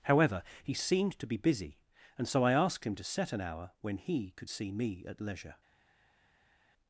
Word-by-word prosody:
However, 145 Hz, +3 st, +6 dB, 0.2 s
he 140 Hz, -, -3 dB
seemed 185 Hz, +6 st, +2 dB
to -, -, -7 dB
be 115 Hz, -, -1 dB
busy, 140 Hz, -, +1 dB, 0.4 s
and -, -, -2 dB
so 135 Hz, -2 st, +4 dB
I 125 Hz, 0 st, +7 dB
asked 155 Hz, +2 st, +4 dB
him 105 Hz, -3 st, -1 dB
to -, -, -11 dB
set 190 Hz, -8 st, -2 dB
an 105 Hz, -, -2 dB
hour 90 Hz, 0 st, -7 dB
when 105 Hz, -2 st, -3 dB
he 95 Hz, 0 st, -3 dB
could -, -, -14 dB
see 105 Hz, -3 st, -5 dB
me 100 Hz, -4 st, -3 dB
at -, -, -11 dB
leisure. 105 Hz, -3 st, -8 dB
115 Hz, 190 wpm, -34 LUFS, 95-145 Hz, 0.4 s, I